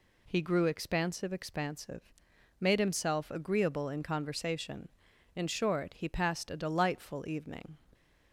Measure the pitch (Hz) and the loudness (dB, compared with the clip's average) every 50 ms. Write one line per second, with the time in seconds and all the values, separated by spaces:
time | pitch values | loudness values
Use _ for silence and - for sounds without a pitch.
0 | _ _ _ _ _ - - 180 156 180 175 175 170 165 151 - - - 185 165 | _ _ _ _ _ 0 0 0 2 4 4 6 6 4 2 0 -2 0 2 2
1 | 165 180 175 - - 180 185 185 - - - 156 147 143 151 - - - - - | 2 2 0 -2 -4 -4 -4 -6 -8 -6 -4 -2 -2 -2 -4 -8 -10 -10 -10 -12
2 | _ _ _ - _ _ _ _ - _ _ _ 185 185 202 202 208 196 175 - | _ _ _ -20 _ _ _ _ -20 _ _ _ 4 4 4 4 4 2 0 0
3 | - 165 156 156 151 - - 165 151 - 190 214 202 165 143 151 143 139 139 151 | 0 2 0 0 -2 -4 -8 -6 -2 2 2 4 4 4 2 0 -2 -2 -2 -4
4 | 147 156 160 151 147 147 147 - - 165 165 156 - - - - - - - _ | -2 -2 -2 -2 -2 -4 -4 -4 -2 -2 -2 -2 -4 -8 -8 -10 -10 -14 -18 _
5 | _ - _ _ _ _ _ 185 175 165 - - 226 214 180 143 - - - - | _ -20 _ _ _ _ _ -4 -2 -2 0 0 2 2 2 2 0 -4 -8 -8
6 | 165 156 - - 180 170 170 - - - - 156 160 156 156 170 180 185 - - | -8 -4 0 0 0 0 0 -2 -6 -8 -6 -4 -2 0 4 4 4 4 2 -2
7 | - - - 143 - - 156 151 151 156 156 - - - 156 - - - - _ | -6 -8 -8 -6 -4 -4 -6 -6 -6 -8 -12 -12 -12 -14 -16 -18 -20 -20 -20 _
8 | _ _ _ _ _ _ | _ _ _ _ _ _